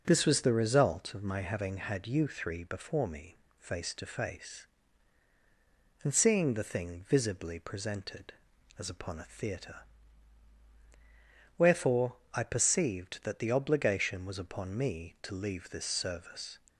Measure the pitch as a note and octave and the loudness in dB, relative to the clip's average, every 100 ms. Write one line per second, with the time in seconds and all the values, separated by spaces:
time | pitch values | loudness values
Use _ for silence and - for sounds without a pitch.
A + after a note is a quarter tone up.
0 | - - - C#3+ C3+ A2+ A2 C3+ A#2 - | 6 6 6 4 4 4 6 6 6 2
1 | - G2+ G2 G2 F#2 G#2 G2 F#2+ - G2 | -8 -6 -4 -2 -2 -4 -4 -4 -4 -4
2 | A2+ C#3+ D3 - F2 E2+ F2 - - D#3 | -2 0 0 -2 -6 -6 -8 -10 -4 -2
3 | A2 D2+ E2+ - _ _ - F2+ E2 - | -2 -4 -14 -20 _ _ -8 -6 -6 -8
4 | - - A2 D#2+ - - - _ _ _ | -8 -6 -6 -8 -16 -18 -20 _ _ _
5 | _ _ _ _ _ _ _ _ _ _ | _ _ _ _ _ _ _ _ _ _
6 | D3 - A3+ G#3 D3+ A2 - G2+ F2 F2 | 0 4 6 6 4 2 -2 -4 -4 -10
7 | F#2+ C#3 A2 F#2 E2 E2+ - G2+ G#2+ G#2 | 2 2 2 -4 -8 -8 -8 -8 -6 -6
8 | - - - - _ _ _ - F2+ F#2 | -8 -12 -16 -20 _ _ _ -10 -10 -8
9 | - E2 - - A2+ F2 - - - - | -8 -8 -12 -8 -6 -6 -10 -16 -18 -20
10 | - - - - - - - - - - | -20 -20 -20 -20 -20 -20 -20 -20 -20 -20
11 | - - - - - - E3+ E3+ C#3 B2 | -20 -20 -20 -20 -20 6 6 8 4 4
12 | B2 - _ - - B2 - - D3 F#2 | 2 -4 _ -6 -2 2 2 4 2 -2
13 | F2+ - G#2+ - A2 B2+ C#3 D3+ A#2 F#2+ | -8 -8 -6 -4 0 0 2 2 4 2
14 | - F#2+ F#2 F#2+ F2 - F#2+ G#2 C3+ E2 | -2 -4 -6 -8 -8 -6 -6 -2 -2 -4
15 | E2 - - F#2+ G#2 F#2 - E2+ - - | -10 -14 -10 -6 -4 -6 -8 -8 -4 -4
16 | F#2+ E2+ - - - - _ | -4 -6 -10 -14 -12 -14 _